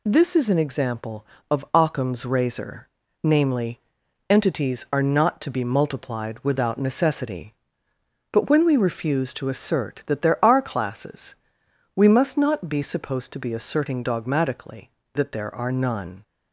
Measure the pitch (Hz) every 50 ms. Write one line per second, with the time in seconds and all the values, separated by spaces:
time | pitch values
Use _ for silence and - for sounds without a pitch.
0 | _ 208 208 302 349 - - 330 254 214 185 165 156 143 - - 135 127 120 117
1 | - 117 110 107 _ _ - _ _ _ 147 139 - _ - 165 160 156 - -
2 | 131 127 127 - - 123 131 127 123 123 - - 110 - - 104 - _ _ _
3 | _ _ _ _ - 156 151 147 143 135 127 123 117 117 120 _ _ _ _ _
4 | _ _ _ _ _ _ 202 214 - 196 151 - 147 131 127 - - _ - 139
5 | 135 139 143 147 156 170 - _ - 143 117 131 123 120 127 139 147 147 - 123
6 | - - 117 110 110 110 117 - - 139 135 135 123 117 117 - 135 131 - -
7 | 175 160 143 - 131 - 101 82 92 107 _ _ _ _ _ _ _ _ _ _
8 | _ _ _ _ _ _ - 214 - - 285 311 339 339 302 247 202 175 - -
9 | - 156 143 131 131 127 - - 135 135 131 - - - 175 139 107 90 - -
10 | - - 147 139 - 160 165 - - 220 254 269 269 - - 123 110 101 107 -
11 | - - - - - - - _ _ _ _ _ _ _ _ _ _ _ _ 190
12 | 202 208 208 233 269 269 - 294 285 294 311 - - 151 151 143 143 - - 165
13 | - - 135 127 - - - 135 135 123 113 113 - - - 156 143 - 131 123
14 | 120 127 117 117 110 123 139 151 165 143 123 - - - - 110 - _ _ _
15 | _ _ _ 143 139 - - 110 104 107 - - 120 127 127 127 131 127 117 104
16 | 92 87 92 95 107 _ _ _ _ _